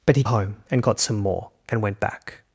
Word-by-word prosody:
But 150 - +7
he 140 - +5
home 105 -5 0
and 125 -2 +3
got 125 - +2
some 110 - +2
more 95 -2 -2 0.2
and 115 -1 0
went 100 -1 -2
back. - - -5
110 Hz, 235 wpm, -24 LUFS, 100-125 Hz, 0.2 s, But